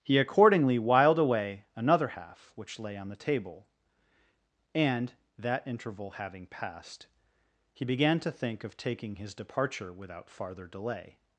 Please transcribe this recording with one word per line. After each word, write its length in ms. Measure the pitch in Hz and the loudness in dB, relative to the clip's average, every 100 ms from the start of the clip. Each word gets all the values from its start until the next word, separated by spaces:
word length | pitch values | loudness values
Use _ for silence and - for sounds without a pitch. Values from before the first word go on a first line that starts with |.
He 140 | - 139 | 4 2
accordingly 600 | 131 - 208 190 135 120 | 4 8 8 8 4 2
whiled 400 | 110 127 147 160 | 4 6 6 6
away 460 | 143 117 101 98 _ | 2 2 -2 -8 _
another 340 | - 120 170 131 | -4 2 2 2
half 440 | - 85 90 - - | -8 -16 -18 -20 -16
which 240 | 98 - | -14 -10
lay 160 | 107 101 | -10 -10
on 140 | 98 | -12
the 100 | 101 | -8
table; 460 | - 139 92 85 _ _ _ _ _ _ _ _ _ _ _ | -2 -2 -4 -16 _ _ _ _ _ _ _ _ _ _ _
and, 380 | 156 147 120 123 _ _ - | 2 2 2 -4 _ _ -6
that 300 | 120 127 139 | -2 -2 -4
interval 440 | 117 117 101 98 | -8 -8 -10 -10
having 340 | - 98 92 90 | -8 -10 -10 -16
passed, 600 | - 101 85 - - - _ _ _ _ _ _ | -10 -10 -10 -16 -20 -20 _ _ _ _ _ _
he 100 | _ | _
began 340 | 123 127 151 165 | -4 2 2 2
to 120 | 170 | -2
think 320 | - 120 110 | -6 -6 -6
of 140 | 110 - | -12 -8
taking 380 | 127 117 110 95 | -6 -6 -8 -10
his 180 | 104 | -12
departure 580 | - 104 - 135 - 95 | -12 -6 -4 -2 -4 -12
without 380 | 90 95 87 - | -14 -14 -14 -18
farther 360 | - 95 92 90 | -10 -10 -10 -12
delay. 520 | 98 110 104 85 _ _ | -8 -8 -8 -12 _ _